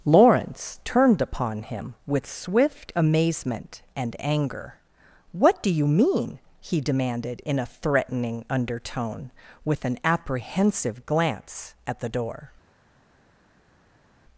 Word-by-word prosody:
Lawrence 190 +11 +6
turned 250 -5 +5
upon 110 -5 -3
him 120 +3 -9
with 140 -1 0
swift 245 +10 0
amazement 160 -7 0
and 125 -4 -4
anger. 145 -2 -3 0.5
"What 305 - +5
do 200 - +2
you 150 -4 +1
mean?" 220 - +2 0.2
he 170 -4 -2
demanded 125 -3 -2
in 140 -2 0
a 125 - -3
threatening 125 -6 -1
undertone, 120 -1 -4 0.3
with 150 -3 -2
an 125 -1 -2
apprehensive 140 - 0
glance 160 -1 -2
at - - -6
the 120 - -5
door. 125 +5 -6
140 Hz, 110 wpm, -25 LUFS, 120-165 Hz, 0.5 s, Lawrence